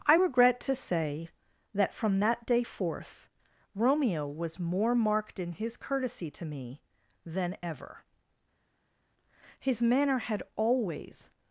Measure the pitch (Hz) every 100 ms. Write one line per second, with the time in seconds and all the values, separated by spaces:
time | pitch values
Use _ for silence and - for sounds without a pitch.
0 | - 330 370 254 247 247 - 262 - 170
1 | 156 147 165 _ _ _ _ 196 196 -
2 | 214 196 208 233 - 240 233 - 175 147
3 | - - - _ _ _ _ 196 240 302
4 | 262 165 147 151 165 175 170 180 226 240
5 | 214 214 208 - 175 170 220 - - 277
6 | 254 - 156 - 160 147 123 139 _ _
7 | _ _ 170 165 175 180 175 156 - -
8 | _ _ _ _ _ _ _ _ _ _
9 | _ _ _ _ - - 269 247 233 254
10 | 285 262 - 208 - - 220 254 196 147
11 | - - - _ _